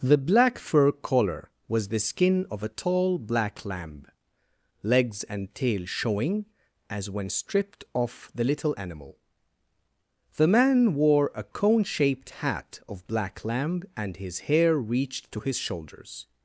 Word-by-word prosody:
The 145 +3 +7
black 230 - +4
fur 145 -2 +4
collar 125 - -1 0.2
was 110 -2 -1
the 110 +2 -1
skin 185 - +2
of 105 -1 -7
a 110 - -2
tall 180 +10 0
black 110 -4 -3
lamb, 80 -7 -8 0.8
legs 120 -2 +2
and 100 -1 -7
tail 110 -9 -1
showing, 125 - -1 0.4
as 100 -2 -5
when 100 -1 -5
stripped 200 0 -2
off 120 0 -3
the 120 - -2
little 150 +3 0
animal. 85 -8 -11 1.2
The 155 +1 +5
man 245 - +5
wore 145 -1 +4
a 105 - -7
cone 205 - +2
shaped 140 -6 0
hat - - -4
of 95 -2 -11
black 110 -2 -4
lamb 150 +10 -2
and 95 -5 -6
his 95 +8 -7
hair 165 0 +5
reached 130 +2 -3
to 105 - -6
his 135 +2 -2
shoulders. 80 -7 -7
125 Hz, 145 wpm, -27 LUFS, 105-155 Hz, 1.2 s, The